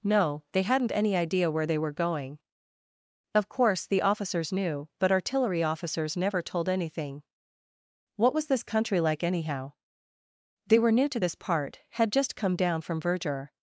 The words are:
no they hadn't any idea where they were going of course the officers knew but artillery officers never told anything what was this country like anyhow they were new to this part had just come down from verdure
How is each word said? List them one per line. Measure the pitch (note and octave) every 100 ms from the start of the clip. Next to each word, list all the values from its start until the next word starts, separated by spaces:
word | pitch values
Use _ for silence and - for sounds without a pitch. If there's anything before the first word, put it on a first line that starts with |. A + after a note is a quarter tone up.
no | G3+ G#3+ D#3+ D3 _
they | F#3
hadn't | F#3+ C4 A#3+
any | G3+ G#3+
idea | F#3+ E3 F#3 E3+
where | D#3 D#3
they | D#3
were | D#3
going | D3 E3+ D#3+ C3+ D3 _ _ _ _ _ _ _ _ _
of | G#3+ G3+
course | - A#3+ F#3
the | - G3
officers | G3 G#3 G3+ F3 D#3+
knew | F#3+ F#3 C#3+ D3 _
but | F#3
artillery | F#3+ - C4+ A#3+ F3
officers | D#3+ D#3+ E3 - D#3 F3
never | F#3+ F#3
told | - F3+ E3+
anything | F#3 E3 - D3 C#3 _ _ _ _ _ _ _ _ _
what | - A#3+
was | D4 D4
this | C4
country | - A3 A3+ F#3+
like | D#3+ D#3
anyhow | E3+ F3+ D#3+ C3+ C3+ _ _ _ _ _ _ _ _ _ _
they | A3+
were | A#3
new | A3+ C#4+
to | A#3+
this | F3 -
part | - E3 C#3+ - _
had | - A3
just | C4 C#4 -
come | F#3+ F3+
down | F3+ E3
from | - D#3+
verdure | F3 F3 D#3+ C#3 C#3 _